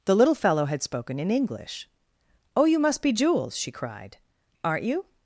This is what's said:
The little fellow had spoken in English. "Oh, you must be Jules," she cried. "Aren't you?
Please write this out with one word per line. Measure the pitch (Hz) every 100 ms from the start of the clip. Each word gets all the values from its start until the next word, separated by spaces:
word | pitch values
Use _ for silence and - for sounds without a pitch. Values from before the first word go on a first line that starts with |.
The | -
little | 196 277
fellow | 311 202 156
had | 143 147
spoken | - 123 120 135
in | 175
English. | 247 220 110 - - - _ _ _ _ _ _
"Oh, | -
you | 320 320
must | 302 277
be | 285
Jules," | 220 302 302 117 -
she | -
cried. | - 120 104 98 - _ _ _ _
"Aren't | 165 160
you? | 226 320 - _